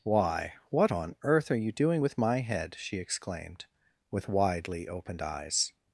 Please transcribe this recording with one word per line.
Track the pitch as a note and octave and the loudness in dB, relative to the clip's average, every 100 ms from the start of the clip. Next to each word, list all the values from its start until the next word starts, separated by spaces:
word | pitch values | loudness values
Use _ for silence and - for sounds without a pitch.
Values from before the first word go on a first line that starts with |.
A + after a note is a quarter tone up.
'Why, | A2 G#2+ F2+ E2 E2 - _ | 4 4 4 0 -4 -10 _
what | C#3+ G#3 | 2 2
on | F#2 E2 - | 2 -4 -4
earth | C#3+ D#3 - | 2 2 4
are | B2 | 0
you | A2 | 0
doing | - D3+ E3 | 0 2 2
with | C#3 - | 0 2
my | A2+ B2+ | 2 2
head?' | A#2 G2 E2 - | 0 -2 -4 -8
she | - G2 | -6 -6
exclaimed, | F2 - - E2+ E2 F2 - _ _ _ _ | -4 -6 -6 -8 -8 -14 -18 _ _ _ _
with | G2+ - | -4 0
widely | G2 G2 F2 E2+ E2+ E2+ | 4 4 2 -4 -6 -6
opened | F2+ - E2+ | -8 -8 -6
eyes. | D#2 D2 D2 - - _ _ | -6 -6 -4 -2 -2 _ _